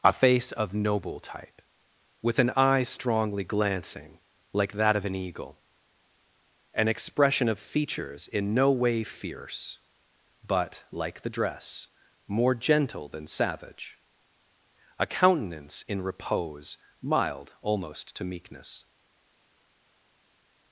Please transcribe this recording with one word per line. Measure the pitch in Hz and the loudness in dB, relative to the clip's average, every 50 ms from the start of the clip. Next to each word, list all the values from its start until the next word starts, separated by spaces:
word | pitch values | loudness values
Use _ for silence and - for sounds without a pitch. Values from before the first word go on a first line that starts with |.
| - | 6
A | 104 98 | 4 6
face | - - 127 127 123 - - | 6 6 6 6 4 2 -2
of | - - 110 92 98 | -2 -2 -4 -2 0
noble | 104 104 104 104 101 85 90 76 73 | 0 2 2 0 0 -2 -4 -8 -8
type, | - - - - - - _ - _ _ _ _ _ _ _ _ _ _ _ _ - | -10 -12 -12 -12 -12 -14 _ -20 _ _ _ _ _ _ _ _ _ _ _ _ -2
with | 117 113 - | 2 4 4
an | 123 120 | 4 4
eye | - 131 135 135 135 131 | 6 4 6 6 6 4
strongly | 127 - - - - 127 113 110 110 107 101 101 95 | 2 0 -4 -2 0 2 2 2 2 0 0 -4 -2
glancing, | 92 107 104 104 101 98 92 85 - - 73 73 - - - _ _ _ _ _ _ | 0 2 2 4 2 2 0 -2 -6 -8 -8 -12 -14 -20 -20 _ _ _ _ _ _
like | - 101 101 101 | 0 0 0 0
that | 101 104 110 107 104 | 2 2 4 4 4
of | 104 95 | 4 0
an | 98 95 | -2 -4
eagle; | 95 92 90 78 73 69 67 71 _ _ _ _ _ _ _ _ _ _ _ _ _ _ _ _ _ _ _ _ _ _ _ - | -4 -4 -6 -8 -10 -12 -12 -14 _ _ _ _ _ _ _ _ _ _ _ _ _ _ _ _ _ _ _ _ _ _ _ -2
an | - 110 | 0 0
expression | 110 110 - - - _ - 143 139 139 - 127 | 2 0 0 -4 -2 _ 4 4 4 4 2 2
of | 117 107 - | 2 0 -2
features | - - - 151 151 - - - 78 69 71 73 - | -6 -2 -2 -2 0 0 -4 -8 -8 -8 -8 -12 -12
in | - - 104 101 101 107 | -4 -2 -2 0 2 2
no | 123 135 139 | 4 4 4
way | 135 123 123 120 117 113 110 | 4 4 2 2 2 0 -2
fierce, | - - - - 87 73 65 62 - - - - - - - _ _ _ _ _ _ _ _ _ _ _ _ - | -4 -8 -10 -8 -8 -8 -8 -10 -10 -8 -8 -8 -8 -10 -14 _ _ _ _ _ _ _ _ _ _ _ _ -2
but, | 98 98 90 90 85 - - - _ | 0 2 2 2 -2 -6 -18 -16 _
like | - 85 80 85 - - | -6 -4 -4 -4 -6 -6
the | - 120 | -8 -6
dress, | - 117 110 92 73 - - - - - - _ _ _ _ _ _ _ _ | -2 0 -2 -2 -2 -6 -6 -6 -6 -6 -8 _ _ _ _ _ _ _ _
more | - 101 110 120 127 127 | -4 0 2 2 2 2
gentle | 113 - - 151 151 147 - - 87 76 71 | 2 4 4 4 4 4 0 -4 -8 -10 -8
than | - 78 76 | -8 -8 -6
savage; | 76 - - 123 95 82 - - - - - - - - _ _ _ _ _ _ _ _ _ _ _ _ _ _ _ _ _ _ _ _ | -6 -2 0 0 -2 -2 -6 -12 -16 -14 -14 -16 -16 -16 _ _ _ _ _ _ _ _ _ _ _ _ _ _ _ _ _ _ _ _
a | - 98 | -4 -4
countenance, | - - - 180 185 185 151 113 90 85 78 71 76 - - - | -4 0 4 4 6 6 4 0 -4 -6 -10 -10 -10 -10 -10 -6
in | - 104 98 | -4 -4 -2
repose | 92 95 92 - - - 107 95 87 78 73 73 76 - - _ _ _ _ _ - | -2 -4 -6 -6 -4 -2 -2 0 -2 -4 -8 -10 -10 -10 -10 _ _ _ _ _ -4
mild | 139 156 139 98 78 71 69 71 - - _ | 0 2 2 2 0 -2 -6 -12 -16 -20 _
almost | - 104 107 101 90 76 78 - - - - | -2 -2 0 0 -2 -6 -8 -10 -12 -12 -10
to | - 98 | -8 -6
meekness. | 90 90 85 _ - - 67 65 - - - - _ _ _ _ _ _ _ _ _ _ _ _ _ _ _ _ _ _ _ _ _ _ _ _ _ _ _ _ _ _ _ _ _ _ _ _ _ | -6 -6 -8 _ -16 -18 -14 -12 -12 -12 -12 -14 _ _ _ _ _ _ _ _ _ _ _ _ _ _ _ _ _ _ _ _ _ _ _ _ _ _ _ _ _ _ _ _ _ _ _ _ _